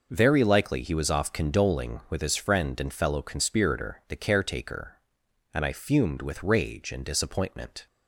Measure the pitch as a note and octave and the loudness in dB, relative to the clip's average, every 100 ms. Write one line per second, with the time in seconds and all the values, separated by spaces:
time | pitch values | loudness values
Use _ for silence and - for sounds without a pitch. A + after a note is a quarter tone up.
0 | _ G#2+ A#2+ D3 G#2+ G#2 - C2 A#1+ D#2+ | _ 4 6 6 6 6 4 -6 -2 0
1 | D2+ D2+ D2 - D2+ E2+ G2+ D2 A#1+ A1+ | 2 0 -2 -2 0 4 4 2 -4 -10
2 | - D#2+ D2+ - - G2 D2 C2 C#2 - | -8 -6 -2 -2 2 2 2 -4 -6 -2
3 | D#2+ D2 - D2 - A2 F#2 C2 - - | 0 0 -4 -4 -2 2 2 0 -6 -12
4 | _ - - G2+ G2 B1+ - - - _ | _ -6 2 2 2 -6 -8 -12 -12 _
5 | _ _ _ _ _ D#2+ C#2+ C2+ - D3 | _ _ _ _ _ -4 -4 -6 0 2
6 | G2 C2 C#2+ - F2+ A2 A2 A2 - A#2 | 2 -2 -6 -6 0 2 0 -8 -10 -10
7 | C2+ D2 - - F#2+ - B1 - - _ | -4 -4 -4 -4 -4 -6 -14 -16 -20 _